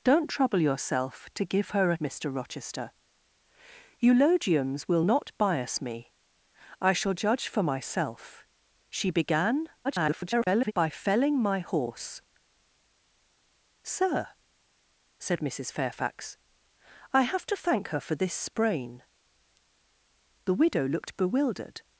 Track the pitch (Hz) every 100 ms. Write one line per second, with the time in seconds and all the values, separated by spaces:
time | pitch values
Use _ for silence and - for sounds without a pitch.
0 | - 311 285 - 262 185 151 131 - 135
1 | 131 - - - 190 190 202 208 185 165
2 | 147 - 151 135 - 135 - - 120 _
3 | _ _ _ _ _ _ - - - _
4 | 240 247 294 349 - 160 135 143 - 170
5 | 175 254 - _ 202 151 123 - 127 117
6 | - _ _ _ _ _ - - 185 185
7 | 196 185 208 254 - - 165 135 - -
8 | 139 117 - - - _ _ _ _ -
9 | 190 170 156 156 190 277 320 _ 269 185
10 | 156 - 175 233 202 208 247 185 160 -
11 | - 214 285 285 208 190 175 165 120 -
12 | - - _ _ _ _ _ _ _ _
13 | _ _ _ _ _ _ _ _ - -
14 | 370 262 - - _ _ _ _ _ _
15 | _ _ - 175 147 - 127 - 131 -
16 | - - - - _ _ _ _ - -
17 | - 269 254 370 - 403 - 233 - 147
18 | - 190 185 - - - 220 165 120 120
19 | _ _ _ _ _ _ _ _ _ _
20 | _ _ _ _ - 185 330 160 135 -
21 | - - 185 247 285 196 - - _